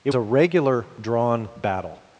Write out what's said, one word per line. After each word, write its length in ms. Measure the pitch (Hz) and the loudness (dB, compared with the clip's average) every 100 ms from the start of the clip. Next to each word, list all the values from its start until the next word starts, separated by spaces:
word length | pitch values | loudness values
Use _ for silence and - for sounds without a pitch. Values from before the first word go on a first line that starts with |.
It 80 | 139 | 0
a 60 | 131 | 0
regular 640 | 104 131 170 175 139 123 113 - | 2 2 4 2 2 0 -4 -10
drawn 480 | 107 117 120 117 107 - | -2 0 0 -2 -4 -6
battle. 400 | 104 95 87 73 _ | -6 -4 -8 -16 _